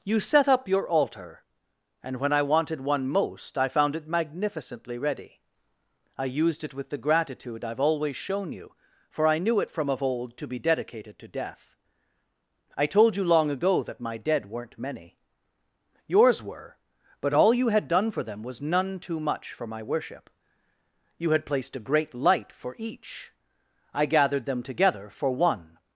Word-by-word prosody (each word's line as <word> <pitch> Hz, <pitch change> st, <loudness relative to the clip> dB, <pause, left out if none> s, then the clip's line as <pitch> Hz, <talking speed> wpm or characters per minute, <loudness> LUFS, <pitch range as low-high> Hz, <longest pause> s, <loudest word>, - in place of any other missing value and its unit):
"You 220 Hz, +2 st, +1 dB
set 290 Hz, +6 st, +7 dB
up 260 Hz, -4 st, +4 dB
your 195 Hz, +1 st, +1 dB
altar, 120 Hz, -, -1 dB, 0.6 s
and 130 Hz, 0 st, -7 dB
when 145 Hz, +3 st, 0 dB
I 145 Hz, -, +4 dB
wanted 155 Hz, +1 st, +1 dB
one 140 Hz, -1 st, 0 dB
most 195 Hz, +9 st, -1 dB
I 130 Hz, -1 st, +1 dB
found 145 Hz, +2 st, +2 dB
it 160 Hz, -1 st, -7 dB
magnificently 160 Hz, -, -3 dB
ready. 145 Hz, +2 st, -5 dB, 0.8 s
I 135 Hz, -, -3 dB
used 155 Hz, +4 st, 0 dB
it 150 Hz, -, -7 dB
with 140 Hz, 0 st, -8 dB
the 145 Hz, -, -4 dB
gratitude 135 Hz, -7 st, -1 dB
I've 115 Hz, +1 st, -6 dB
always 150 Hz, 0 st, +1 dB
shown 195 Hz, +4 st, -3 dB
you, -, -, -13 dB, 0.4 s
for 155 Hz, -, +1 dB
I 155 Hz, 0 st, +4 dB
knew 215 Hz, +6 st, +2 dB
it -, -, -2 dB
from 150 Hz, -4 st, -2 dB
of 135 Hz, 0 st, -3 dB
old 125 Hz, -2 st, -3 dB
to -, -, -4 dB
be 125 Hz, -, -6 dB
dedicated 115 Hz, -8 st, -2 dB
to -, -, -14 dB
Death. -, -, -9 dB, 1.0 s
I 145 Hz, -, +2 dB
told 215 Hz, +6 st, +5 dB
you 195 Hz, -, -1 dB
long 165 Hz, -4 st, +4 dB
ago 180 Hz, +7 st, +1 dB
that -, -, -11 dB
my 115 Hz, -1 st, -5 dB
Dead 145 Hz, -1 st, -1 dB
weren't 120 Hz, +2 st, -10 dB
many. 140 Hz, +2 st, -9 dB, 0.9 s
Yours 445 Hz, +5 st, +6 dB
were, -, -, -13 dB, 0.4 s
but -, -, 0 dB
all 220 Hz, -, +7 dB
you 245 Hz, 0 st, +1 dB
had 215 Hz, -2 st, +2 dB
done 185 Hz, +6 st, +2 dB
for 220 Hz, -, -4 dB
them 105 Hz, -1 st, -9 dB
was 125 Hz, +1 st, -4 dB
none 185 Hz, +6 st, 0 dB
too 170 Hz, -3 st, -5 dB
much 155 Hz, -1 st, -3 dB
for 120 Hz, -, -9 dB
my 110 Hz, 0 st, -8 dB
worship! -, -, -6 dB, 0.9 s
You 165 Hz, 0 st, -1 dB
had 155 Hz, 0 st, +2 dB
placed 135 Hz, -3 st, -1 dB
a 130 Hz, -2 st, -9 dB
great 155 Hz, -1 st, +1 dB
light 125 Hz, -, +2 dB
for 125 Hz, -, -10 dB
Each, 225 Hz, 0 st, -9 dB, 0.6 s
I 150 Hz, +1 st, +1 dB
gathered 140 Hz, -4 st, +3 dB
them 125 Hz, -3 st, -2 dB
together 130 Hz, -, +1 dB
for 135 Hz, -, -2 dB
One!" 110 Hz, -, 0 dB
145 Hz, 180 wpm, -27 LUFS, 130-170 Hz, 1.0 s, set